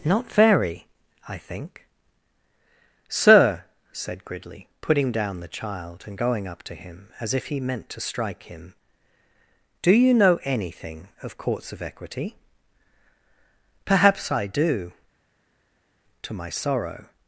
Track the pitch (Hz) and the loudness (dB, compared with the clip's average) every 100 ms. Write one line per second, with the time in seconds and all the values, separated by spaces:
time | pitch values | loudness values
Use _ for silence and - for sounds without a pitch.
0 | 147 208 - - 220 175 92 85 _ _ | 0 0 0 4 6 6 2 -4 _ _
1 | _ _ - 98 - 90 156 - _ _ | _ _ -14 -14 -10 -10 -10 -14 _ _
2 | _ _ _ _ _ _ _ _ _ _ | _ _ _ _ _ _ _ _ _ _
3 | _ - 214 214 120 87 - _ _ - | _ 2 8 8 8 0 -12 _ _ -12
4 | - 95 - 90 87 85 - _ - 143 | -10 -10 -10 -10 -10 -16 -18 _ 0 2
5 | 135 113 104 92 87 - 107 95 85 87 | 2 -2 -4 -6 -10 -10 -8 -8 -10 -12
6 | - 101 123 113 95 87 - 85 90 87 | -14 -2 0 0 -4 -10 -14 -14 -14 -16
7 | 98 - 113 131 - 143 127 123 - - | -20 -10 -4 -4 -4 -4 -4 -4 -8 -10
8 | - - 110 92 - 82 85 _ _ _ | -8 -4 -4 -6 -14 -16 -16 _ _ _
9 | _ _ _ _ _ _ _ _ 170 220 | _ _ _ _ _ _ _ _ 2 4
10 | 254 240 196 175 135 127 90 - 82 80 | 6 6 6 4 0 -2 -4 -8 -10 -10
11 | 90 _ 120 - - 104 - 95 82 - | -14 _ -14 -6 -4 -4 -6 -10 -10 -10
12 | 87 - 180 - _ _ _ _ _ _ | -12 -8 -8 -10 _ _ _ _ _ _
13 | _ _ _ _ _ _ _ _ - 190 | _ _ _ _ _ _ _ _ 0 4
14 | 202 196 - 131 101 139 165 113 87 - | 4 4 -4 -4 -2 0 0 0 -4 -14
15 | _ _ _ _ _ _ _ _ _ _ | _ _ _ _ _ _ _ _ _ _
16 | _ _ - 104 87 - 143 131 85 85 | _ _ -10 -8 -6 -4 -2 -2 -2 -10
17 | - _ | -18 _